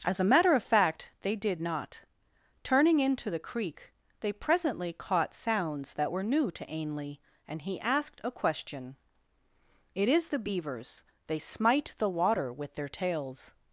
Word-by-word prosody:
As 180 +2 -1
a - - +3
matter 330 - +7
of 255 -7 +3
fact 195 -8 +3
they 200 +2 -1
did 200 -5 -2
not. 165 -2 -5 0.6
Turning 295 +4 +6
into 270 -1 +1
the 165 - -3
creek 200 - -7 0.3
they 210 - -1
presently 250 - 0
caught 170 0 0
sounds 160 - -2
that 150 0 0
were 185 +2 -2
new 260 - +2
to - - -10
Ainley, 150 -2 -6 0.3
and 155 +2 -7
he 190 +3 -5
asked 285 +6 0
a 240 - -2
question. 140 - -3 1.0
"It 200 +2 +1
is 330 +5 +4
the 285 - -1
beavers. 155 - -6 0.2
They 155 0 -2
smite 235 - +1
the 210 - +1
water 175 - +1
with 145 +2 -9
their 145 -1 -5
tails!" 145 -6 -4
185 Hz, 160 wpm, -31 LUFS, 155-240 Hz, 1.0 s, matter